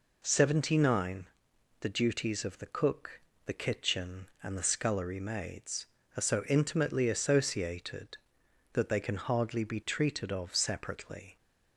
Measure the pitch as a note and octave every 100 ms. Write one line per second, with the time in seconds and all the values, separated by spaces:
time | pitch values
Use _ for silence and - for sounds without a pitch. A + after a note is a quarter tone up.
0 | _ _ - - C#3 D#3 - D#3 C#3+ A2
1 | F#2 F#2+ - _ _ _ _ _ G#2 G2+
2 | A#2+ - A2+ G#2 G2+ - - - D3 -
3 | - - _ _ - - - A#2 - F#2+
4 | F2+ F#2 F#2 _ G#2 F#2+ - - A#2 G2+
5 | F2+ F#2+ G2 A2 F2 F2+ - - - _
6 | _ - - G#2+ - C#3 D3 E3 D3 C3
7 | A#2+ G#2 - C#3+ - G#2 F2 F2 - G2+
8 | G2+ - _ _ _ _ _ - A2+ G#2+
9 | - G2 - A#2+ A2+ A#2 G#2+ A2 - -
10 | D3+ - G2 G2 F2+ - - G2 - -
11 | - F#2+ F#2 - _ _ _